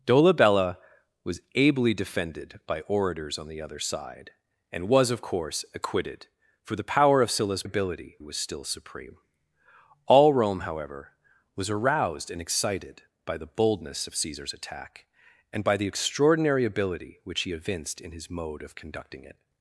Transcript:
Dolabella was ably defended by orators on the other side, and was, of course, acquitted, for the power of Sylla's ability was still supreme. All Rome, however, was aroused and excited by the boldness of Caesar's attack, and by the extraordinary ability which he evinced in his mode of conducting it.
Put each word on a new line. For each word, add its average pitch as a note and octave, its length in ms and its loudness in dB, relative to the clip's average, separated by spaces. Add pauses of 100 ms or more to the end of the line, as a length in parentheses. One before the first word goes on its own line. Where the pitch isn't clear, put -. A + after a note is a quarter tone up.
Dolabella A#2 680 6 (460)
was F2 180 -6 (120)
ably B2+ 400 4
defended E2 720 -6
by D#2+ 160 -4
orators E2+ 560 -4
on D#2 100 -12
the D#2 140 -10
other D2 160 -12
side, C#2 540 -10 (400)
and F2 180 -6
was, C3 220 6
of A#2 100 -4
course, D#2+ 420 -4 (120)
acquitted, - 520 -6 (360)
for A2+ 120 -6
the G2+ 80 -8
power C#3+ 380 6
of A2+ 80 4
Sylla's G2 340 -2
ability F#2+ 580 -4
was D2 180 -10
still C#2+ 260 -8
supreme. - 540 -12 (880)
All C#3+ 280 8
Rome, G2+ 260 2
however, D2+ 540 -8 (420)
was G2 140 -4
aroused G#2+ 600 0
and F2 100 -10
excited F#2 640 -4 (240)
by E2 120 -6
the D#2+ 100 -12
boldness E2+ 580 0
of - 100 -14
Caesar's C#2+ 380 -6
attack, - 520 -14 (460)
and G#2+ 120 -4
by G#2 120 4
the G2+ 120 0
extraordinary D3 760 2
ability G2 600 -2
which - 180 -6
he F#2 100 -4
evinced E2 480 -6
in E2 120 -14
his E2 180 -14
mode D#2+ 320 -8
of - 140 -16
conducting C#2+ 480 -14
it. - 180 -20 (180)